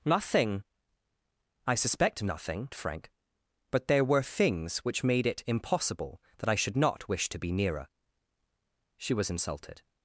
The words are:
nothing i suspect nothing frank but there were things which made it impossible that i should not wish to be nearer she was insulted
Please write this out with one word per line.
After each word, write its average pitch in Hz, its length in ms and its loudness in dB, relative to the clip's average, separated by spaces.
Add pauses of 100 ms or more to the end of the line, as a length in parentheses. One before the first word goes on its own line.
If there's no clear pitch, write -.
nothing 143 600 2 (1040)
i 127 80 2
suspect - 480 0
nothing 92 500 -4
frank - 380 -8 (600)
but 127 160 0
there 139 180 4
were 139 180 4
things 92 560 0
which - 240 -2
made 123 240 2
it - 180 -2
impossible - 760 -2 (180)
that - 100 -2
i 107 60 4
should 104 220 0
not 143 320 0
wish 95 220 -2
to - 80 -8
be 85 140 -2
nearer 87 360 0 (1080)
she - 180 -6
was 104 160 0
insulted - 520 -6 (220)